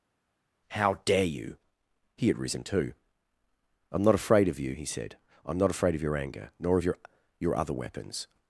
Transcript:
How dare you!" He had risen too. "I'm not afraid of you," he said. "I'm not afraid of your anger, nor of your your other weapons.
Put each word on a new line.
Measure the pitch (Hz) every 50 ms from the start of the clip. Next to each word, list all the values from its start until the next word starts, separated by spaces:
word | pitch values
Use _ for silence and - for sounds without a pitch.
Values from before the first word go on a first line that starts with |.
| _ _ _ _ _ _ _ _ _ _ _ _ _ _
How | - 107 104 98 98 - _
dare | - 98 92 98
you!" | 85 73 62 53 - - _ _ _ _ _ _ _ _ _ _ _ _
He | - 127 107
had | 69 60
risen | 65 64 - 64 -
too. | - 98 92 71 62 - _ _ _ _ _ _ _ _ _ _ _ _ _ _ _ _ _ _ _
"I'm | - 90
not | 101 110 104
afraid | 95 - - 113 104 101 87
of | 71 71
you," | 67 64
he | 65 73 76
said. | - - - 55 50 - _ _ _ _ _ _
"I'm | - 80 90
not | 98 92
afraid | 87 - 98 90 82
of | 76
your | 78 76 76
anger, | 73 69 67 - 50 52 - _ _
nor | - 87 92
of | 90 82
your | 90 - _ - - _ _ _ _ _ _
your | 90 87 67
other | - 78 78
weapons. | 71 64 60 53 - - 52 50 - - - _ _ _ _